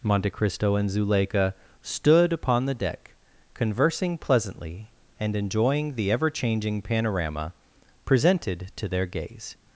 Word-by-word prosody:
Monte 100 -2 +1
Cristo 100 0 0
and 100 0 0
Zuleika 100 -1 +1 0.3
stood 170 +3 +4
upon 125 -6 +1
the 135 - 0
deck, 100 -9 -6 0.4
conversing 160 - 0
pleasantly 105 - -2 0.3
and 105 0 -2
enjoying 125 +9 0
the 105 -4 -1
ever 140 +9 +2
changing 110 -7 -2
panorama 90 -8 -2 0.5
presented 125 - +2
to 105 - -4
their 95 0 -1
gaze. 90 - -9
105 Hz, 125 wpm, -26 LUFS, 100-130 Hz, 0.5 s, stood